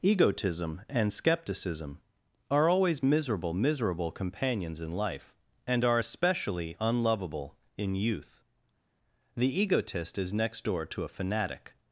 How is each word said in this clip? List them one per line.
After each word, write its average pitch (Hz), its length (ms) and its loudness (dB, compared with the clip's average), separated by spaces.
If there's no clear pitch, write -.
Egotism 95 840 2
and 110 240 2
skepticism 85 880 -2
are 151 200 4
always 180 340 2
miserable 127 500 2
miserable 95 600 0
companions 92 680 -2
in 82 120 -6
life, 90 420 -4
and 123 160 2
are 120 160 4
especially 101 840 -2
unlovable 107 760 0
in 98 180 -2
youth. 98 480 -4
The 131 240 0
egotist 123 580 0
is 92 160 -2
next 110 300 -2
door 87 220 -2
to - 180 -6
a 78 40 -6
fanatic. 95 680 -4